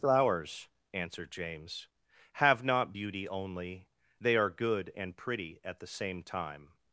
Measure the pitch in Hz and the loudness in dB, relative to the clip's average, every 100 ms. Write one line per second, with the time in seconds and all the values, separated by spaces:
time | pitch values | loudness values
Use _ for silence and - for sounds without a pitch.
0 | 139 131 127 87 76 - - _ _ 95 | 6 6 6 4 -2 -12 -16 _ _ -6
1 | 87 - 80 - 82 80 82 - - _ | -6 -8 -10 -8 -6 -8 -10 -12 -14 _
2 | _ _ _ - 147 123 131 127 117 95 | _ _ _ 4 6 6 4 2 2 -4
3 | 104 95 95 95 95 90 90 92 92 _ | -6 -6 -6 -4 -4 -6 -8 -10 _ _
4 | _ _ 120 113 101 80 117 104 90 - | _ _ 4 4 4 2 0 0 -2 -8
5 | 95 87 - 117 82 80 95 87 90 - | -8 -8 -6 -6 -6 -10 -10 -10 -12 -6
6 | 98 90 85 95 80 73 73 _ _ | -4 -6 -6 -6 -6 -8 -18 _ _